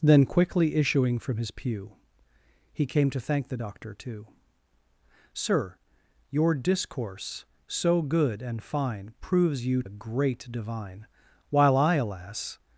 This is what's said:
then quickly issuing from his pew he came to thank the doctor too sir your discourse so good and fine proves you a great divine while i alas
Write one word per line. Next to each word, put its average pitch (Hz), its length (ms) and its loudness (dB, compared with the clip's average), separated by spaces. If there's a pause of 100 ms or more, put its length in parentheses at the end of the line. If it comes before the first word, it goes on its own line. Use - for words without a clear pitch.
then 147 220 8
quickly 170 500 0
issuing 127 440 2
from 117 180 -4
his 113 140 -4
pew 104 420 -8 (800)
he 147 120 0
came 139 260 2
to 127 80 -6
thank 143 300 -2
the 127 80 -6
doctor 110 380 -10
too 107 340 -12 (1040)
sir 127 440 -2 (540)
your 160 220 2
discourse 123 880 -4 (240)
so 175 340 0
good 139 400 0
and 117 220 -6
fine 113 560 -4
proves 160 460 0
you 127 180 0
a 123 60 -10
great 113 600 -4
divine 107 560 -8 (420)
while 143 300 6
i 156 160 4
alas 101 640 -4 (200)